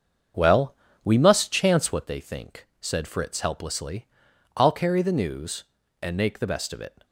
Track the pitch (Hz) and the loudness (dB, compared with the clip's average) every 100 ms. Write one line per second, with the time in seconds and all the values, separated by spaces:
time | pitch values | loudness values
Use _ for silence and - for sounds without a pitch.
0 | _ _ _ - 82 101 139 _ _ _ | _ _ _ 2 6 6 2 _ _ _
1 | 98 113 170 208 - - 190 175 - 85 | 2 6 6 6 0 0 2 2 0 -6
2 | - 71 - 69 55 - _ _ - 85 | -6 -10 -8 -12 -12 -20 _ _ -6 -6
3 | 80 - 73 - 87 78 78 - 71 98 | -6 -8 -8 -6 -6 -6 -10 -10 -8 -12
4 | _ _ _ _ _ - 139 151 175 180 | _ _ _ _ _ 2 2 2 -2 0
5 | 180 170 85 67 78 - - _ _ _ | 0 -2 -2 -6 -10 -12 -14 _ _ _
6 | 87 87 107 - 101 87 - 57 55 _ | -6 -2 -2 -2 -6 -6 -8 -10 -14 _
7 | _ | _